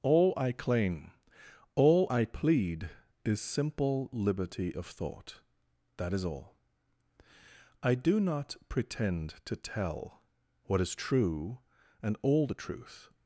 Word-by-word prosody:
All 165 +7 +7
I 130 -1 +1
claim, 115 - 0 0.6
all 165 +7 +8
I 120 -2 +2
plead 110 - +1 0.4
is 105 -1 +1
simple 135 +2 -1
liberty 95 -5 -1
of - - -8
thought. - - -9 0.6
That 90 +1 -4
is 95 -2 -1
all. 75 -7 -7 1.3
I 125 0 +5
do 170 +12 +3
not 150 -7 -1
pretend 90 - -2
to - - -5
tell - - -6 0.4
what 95 -1 +1
is 90 -1 0
true 110 - 0 0.4
and 105 -1 -2
all 145 +2 +4
the - - -3
truth. - - -12
120 Hz, 120 wpm, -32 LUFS, 95-140 Hz, 1.3 s, all